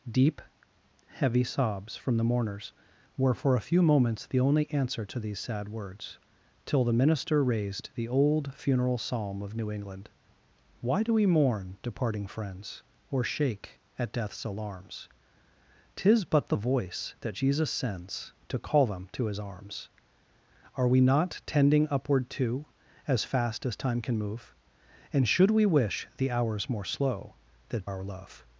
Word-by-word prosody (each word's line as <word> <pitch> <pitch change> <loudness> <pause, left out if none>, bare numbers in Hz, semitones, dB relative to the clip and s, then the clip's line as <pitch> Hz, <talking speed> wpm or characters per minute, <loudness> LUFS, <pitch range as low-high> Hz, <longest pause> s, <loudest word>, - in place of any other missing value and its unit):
Deep, 130 +6 +3 0.8
heavy 125 -2 +3
sobs 110 -5 -2
from 125 -4 -1
the 115 - +1
mourners 115 -4 -1 0.5
were 130 -2 +4
for 135 +2 +2
a 120 - -3
few 175 +2 +4
moments 130 -9 +4
the 130 - 0
only 145 +4 +3
answer 130 -6 -1
to 125 - -6
these 105 -3 -5
sad 105 -3 -5
words, 105 -1 -9 0.5
till 135 -3 +2
the 120 - +1
minister 145 +4 +3
raised 105 -6 -2
the 115 -1 -4
old 140 +3 +2
funeral 125 -3 +1
psalm 100 -4 -4
of 100 +2 -9
New 110 -2 -3
England, 100 -1 -8 0.7
"Why 155 - +1
do 230 0 +1
we 215 -2 +4
mourn 120 - +2
departing 115 -3 -3
friends, 100 -1 -9 0.3
Or 130 -2 +1
shake 120 -4 -2 0.2
at 120 - -2
Death's 110 -4 -5
alarms? 100 -3 -8 0.9
'Tis 215 +1 +5
but 150 -3 +2
the - - +3
voice 115 -5 -2
that 110 -4 -5
Jesus 140 +7 +1
sends 95 -6 -5 0.2
To - - -1
call 145 -3 +3
them 95 -3 -7
to 125 - -2
his 105 -1 -4
arms. 100 0 -10 0.8
"Are 130 -1 +1
we 130 +1 +6
not 140 +7 +4
tending 150 +1 +5
upward 135 -2 +1
too, 130 +1 -2 0.4
As 130 -6 +2
fast 120 -1 -1
as 120 - -2
time 120 -2 -1
can 120 0 -2
move? 110 +2 -6 0.6
And 135 -4 +3
should 190 - +6
we 220 -1 +5
wish 145 - +2
the 135 0 0
hours 115 -4 -1
more 105 -6 -3
slow 135 +2 -2 0.3
That 110 -6 -4
our 95 -1 -6
love?" 95 -9 -12
120 Hz, 160 wpm, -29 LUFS, 105-135 Hz, 0.9 s, we